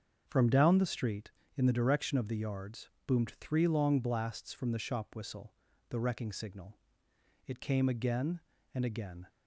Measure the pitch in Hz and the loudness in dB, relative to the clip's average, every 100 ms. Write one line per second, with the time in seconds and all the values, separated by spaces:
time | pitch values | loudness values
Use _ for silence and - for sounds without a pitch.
0 | _ _ _ 135 120 131 156 190 190 - | _ _ _ 4 6 6 6 6 2 -2
1 | 120 101 - _ _ - 127 123 120 143 | -4 -4 -10 _ _ 0 2 2 2 2
2 | - 135 107 110 107 98 98 113 - _ | 0 -2 -2 -4 -4 -6 -10 -14 -20 _
3 | - 127 113 - - 156 170 156 147 143 | 0 2 2 -6 -2 2 2 2 2 2
4 | 120 117 113 - - - 123 113 - 120 | 2 -2 -2 -6 -14 -4 -2 -2 -2 -6
5 | 104 110 104 104 - _ _ _ _ 120 | -6 -10 -10 -12 -14 _ _ _ _ -2
6 | 120 123 110 - 107 95 90 - _ _ | -2 -2 -6 -6 -10 -10 -14 -18 _ _
7 | _ _ _ _ - 127 - 135 131 120 | _ _ _ _ -12 -8 0 2 2 2
8 | 120 120 143 175 _ _ _ 127 123 110 | 0 0 -2 -4 _ _ _ -4 -2 -2
9 | 98 87 90 _ | -6 -10 -14 _